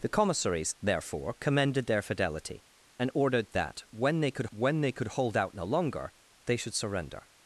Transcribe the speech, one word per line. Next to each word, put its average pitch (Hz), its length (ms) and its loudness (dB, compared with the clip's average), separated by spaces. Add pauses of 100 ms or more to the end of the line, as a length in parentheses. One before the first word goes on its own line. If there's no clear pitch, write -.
The - 80 -2
commissaries, 113 720 2
therefore, 85 520 -2
commended 139 520 2
their 107 160 2
fidelity, 92 640 -4 (360)
and 127 140 0
ordered 127 400 2
that 85 380 -2
when 135 280 0
they 143 120 2
could 120 200 -4
when 131 300 2
they 139 120 2
could 113 160 -4
hold 117 280 0
out 101 180 2
no 92 100 -6
longer, 123 480 -2 (340)
they 120 100 2
should 110 180 -6
surrender. 98 540 -4 (180)